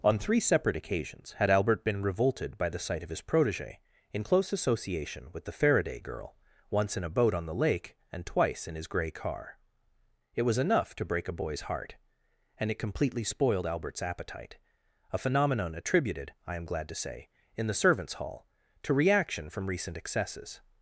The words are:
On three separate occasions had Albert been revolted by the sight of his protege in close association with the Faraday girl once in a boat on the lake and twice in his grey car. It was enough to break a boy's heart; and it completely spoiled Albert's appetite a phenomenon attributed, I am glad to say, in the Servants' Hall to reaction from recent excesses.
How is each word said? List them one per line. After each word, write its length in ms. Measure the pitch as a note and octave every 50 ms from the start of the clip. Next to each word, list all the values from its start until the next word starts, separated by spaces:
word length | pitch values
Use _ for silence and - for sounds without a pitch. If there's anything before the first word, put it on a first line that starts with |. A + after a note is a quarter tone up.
| -
On 140 | G#2+ G#2+
three 220 | - - - A3+ A#3+
separate 360 | - - F3 D3+ - A2+ F2
occasions 580 | - - - G2+ E2 D2 - - - - - -
had 180 | - G#2+ G2
Albert 320 | G2 G2 G2 A2+ A2 - _
been 180 | A2 G2+ G2
revolted 560 | G2 G2+ F#2 G2 B2 C3+ B2+ - D#2+ C#2+ -
by 120 | - F2 E2+
the 100 | D#2+ F2
sight 240 | - - F#2 D#2+ E2+
of 60 | -
his 120 | E2 -
protege 580 | - - - D#3+ D3 A2 F#2+ - D2 A1+ - _ _ _ _ _ _ _
in 120 | - G#2+
close 320 | G#2+ - F#3 F#3 F#3+ -
association 800 | G#3 F#3 - C#3 A#2 G#2+ - G#2 F2+ D#2+ D2 - - - B1+ D2
with 120 | - E2 -
the 80 | -
Faraday 480 | - - D3 D3 C#3+ G#2 D#2 C#2+ B1+ A#1+
girl 360 | - - A#1+ A1+ G1+ - _ _ _ _ _ _ _ _
once 260 | G#2 G#2 G#2+ G#2 -
in 60 | G2
a 80 | F2+ E2
boat 240 | F2 B2 A#2+ A2+ F#2+
on 120 | F2 E2
the 80 | D#2+ D#2+
lake 420 | G2 D3 D#3 G2+ E2+ - - _ _ _ _
and 120 | - F2 F2+
twice 440 | - - F3+ D#3 F2+ - - - -
in 80 | D#2+
his 100 | D#2+ E2
grey 240 | - - F#2 E2 D#2+
car. 480 | - - - F2 D2+ - - - - _ _ _ _ _ _ _ _ _ _ _ _ _ _ _ _
It 60 | -
was 160 | B2 B2 A2 A#2+
enough 360 | C#3 F3+ A3+ - - - -
to 80 | - G2+
break 220 | D#2+ F2 F2 -
a 60 | -
boy's 300 | F2 D#2+ - D#2 D2+ -
heart; 340 | - - F2 C2 - - - - _ _ _ _ _ _ _ _ _ _ _ -
and 120 | G#2+ G#2+
it 80 | G#2+ -
completely 460 | - G#2+ - - D3+ C3 - A#2+ A2
spoiled 420 | - - _ C#3+ B2+ G#2+ F2+ F2+
Albert's 340 | E2+ E2 E2 D#2 C#2+ - -
appetite 580 | - F2 F2 - - - - - A#1+ - - - _ _ _ _ _ _ _ _ _ _
a 60 | - -
phenomenon 560 | - C3 B2+ C#3 D3 D3 C3+ A2+ F#2 E2 D#2+
attributed, 580 | E2 - - - F3 C#3+ A2 E2 - C#2 - - _ _
I 80 | - F2
am 100 | E2+ E2+
glad 240 | D#2+ F2 D#2 D#2 -
to 40 | -
say, 340 | - - - A#1+ B1 C#2+ _ _ _ _ _ _
in 100 | - A2+
the 80 | A2 G#2
Servants' 480 | - - F#3 D#3 G2+ E2 - - -
Hall 240 | D2+ - - - _ _ _ _ _ _ _ _ -
to 100 | - C#3
reaction 560 | C3+ D3+ F#3 G3+ G3+ F3 - - - D2+ D2+
from 160 | - G2+ F#2+
recent 320 | F#2+ F#2 F2 - F#2 E2 E2
excesses. 640 | - - - A2+ F#2+ - - - - - - - _ _ _ _